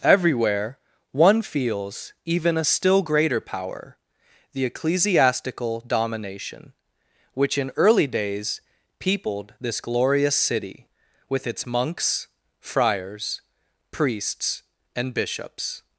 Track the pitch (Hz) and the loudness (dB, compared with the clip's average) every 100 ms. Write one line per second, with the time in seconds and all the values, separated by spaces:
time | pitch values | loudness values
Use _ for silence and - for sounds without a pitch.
0 | 143 190 175 127 110 101 107 139 _ _ | 6 4 4 2 2 0 -4 -10 _ _
1 | _ 135 175 220 208 147 123 101 98 - | _ 4 6 6 0 -2 -2 -2 -6 -10
2 | - _ - 170 165 165 160 - 185 196 | -16 _ -2 0 2 0 0 0 4 2
3 | 160 151 156 120 - 95 92 - - - | 4 2 2 0 -4 -8 -6 -10 -14 -20
4 | _ _ _ _ _ 135 127 - 160 180 | _ _ _ _ _ -4 -2 -2 -2 0
5 | 202 170 131 123 131 - 120 113 117 120 | 2 6 4 2 -8 -4 -4 -4 -2 0
6 | 113 110 104 98 - - - _ _ _ | 0 -2 -6 -10 -12 -14 -18 _ _ _
7 | _ _ _ - 139 143 135 143 190 226 | _ _ _ -2 0 0 -2 4 4 6
8 | 143 113 104 101 110 - _ _ _ _ | 2 0 -2 -4 -6 -10 _ _ _ _
9 | - 190 110 101 101 - 120 - - 120 | 0 0 -2 -4 -8 -8 -6 -6 -2 0
10 | 131 143 143 - - 117 98 - _ _ | 2 4 2 0 0 -2 -4 -12 _ _
11 | _ _ _ 135 123 110 - 120 135 175 | _ _ _ -4 -2 -8 -4 -2 -2 -2
12 | - - - _ _ _ - 139 120 101 | -2 -4 -8 _ _ _ -4 2 2 2
13 | 92 104 - - _ _ _ _ _ - | -6 -10 -8 -10 _ _ _ _ _ -2
14 | 143 107 - - - - _ _ _ - | 0 0 -6 -6 -6 -8 _ _ _ -6
15 | 127 117 101 - - - - - _ | -4 -2 -4 -6 -10 -10 -10 -10 _